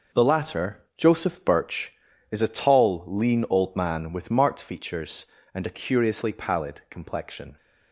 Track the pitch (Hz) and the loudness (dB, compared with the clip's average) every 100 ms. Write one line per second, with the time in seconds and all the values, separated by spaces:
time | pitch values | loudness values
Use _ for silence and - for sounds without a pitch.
0 | _ - 123 156 143 82 92 - _ - | _ 2 4 2 -2 -4 -6 -8 _ 4
1 | 165 165 180 - - 85 - - - _ | 4 4 0 -2 2 2 2 -8 -8 _
2 | _ _ _ 107 110 - - 135 110 87 | _ _ _ -2 0 2 4 6 4 0
3 | 87 101 120 120 117 95 92 98 87 80 | -4 -2 0 0 2 0 0 -2 -2 -4
4 | 80 87 - 120 143 - - 87 - 85 | -6 -8 -2 2 2 -2 -12 -10 -8 -8
5 | 78 - - _ _ 98 90 - - 127 | -6 -8 -8 _ _ -8 -8 -8 -2 2
6 | 117 104 110 - - 87 73 71 _ 90 | 2 0 -2 -6 -2 -2 -2 -12 _ -16
7 | 82 85 - - 71 71 _ _ _ | -8 -8 -8 -14 -14 -18 _ _ _